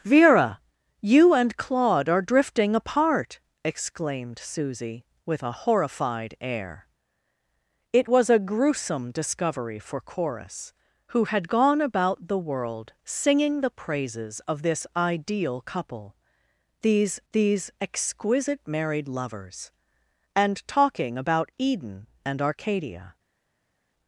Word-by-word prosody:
"Vera, 310 +9 +8 0.4
you 305 +11 +8
and 240 -3 +2
Claude 235 - +1
are 180 +3 +3
drifting 225 -2 +3
apart," 295 +5 +1 0.2
exclaimed 140 -6 -5
Susie, 120 -6 -7 0.2
with 160 -4 -3
a 120 - -4
horrified 120 - -1
air. 110 -10 -7 1.1
It 245 0 +4
was 250 0 +5
a 230 -2 +7
gruesome 195 - -1
discovery 135 -7 -4
for - - -8
Chorus, - - -7 0.3
who 235 -2 +1
had 205 -5 -2
gone 280 +6 +4
about 190 - -1
the 195 - 0
world 120 -9 -6
singing 290 0 +2
the 260 -3 -1
praises 115 - -6
of 155 -2 -4
this 165 -2 -1
ideal 175 -4 -2
couple 120 - -9 0.7
these 210 -3 +2
these 205 -3 +1
exquisite 255 +7 -1
married 155 -1 -3
lovers 110 -8 -9 0.6
and 200 -1 +1
talking 280 - +1
about 160 +5 -1
Eden 115 - -3 0.2
and 140 +1 -4
Arcadia. 145 - -4
170 Hz, 110 wpm, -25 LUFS, -, 1.1 s, Vera